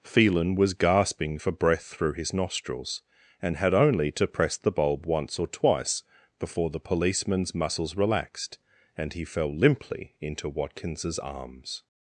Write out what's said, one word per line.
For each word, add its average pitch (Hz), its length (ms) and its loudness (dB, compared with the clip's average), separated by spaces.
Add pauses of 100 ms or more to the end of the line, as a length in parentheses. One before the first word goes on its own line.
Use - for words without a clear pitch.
Phelan 92 520 4
was 95 180 4
gasping 87 640 2
for 92 140 -2
breath 82 360 2
through 78 260 -2
his 78 200 -6
nostrils, 87 720 -6 (400)
and 85 140 -2
had 92 180 2
only 98 380 4
to 98 140 2
press - 300 0
the - 140 0
bulb 73 340 0
once 78 340 -2
or 87 80 -2
twice - 560 0 (360)
before 85 320 -4
the 78 100 -8
policeman's 92 720 -2
muscles 82 440 -4
relaxed - 600 -2 (380)
and 78 160 -6
he 87 100 -6
fell 76 300 -4
limply - 680 0
into 76 280 -6
Watkins's 76 720 -6
arms. 65 640 -12 (180)